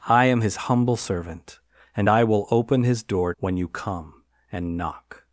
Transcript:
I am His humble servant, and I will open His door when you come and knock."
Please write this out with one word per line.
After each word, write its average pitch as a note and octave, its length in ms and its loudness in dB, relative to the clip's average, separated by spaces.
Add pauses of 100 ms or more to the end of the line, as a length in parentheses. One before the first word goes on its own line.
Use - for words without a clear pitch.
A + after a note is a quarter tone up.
I A#2+ 180 6
am B2+ 160 2
His G#2+ 140 0 (120)
humble B2 300 2
servant, E2+ 640 -8 (360)
and G#2 140 2
I A2 160 4
will G#2+ 280 2
open A#2+ 320 2
His A#2+ 200 0
door F2+ 340 -2
when F#2 200 -2
you F2+ 120 -2
come E2+ 540 -10 (280)
and F2 260 -6
knock." - 560 -10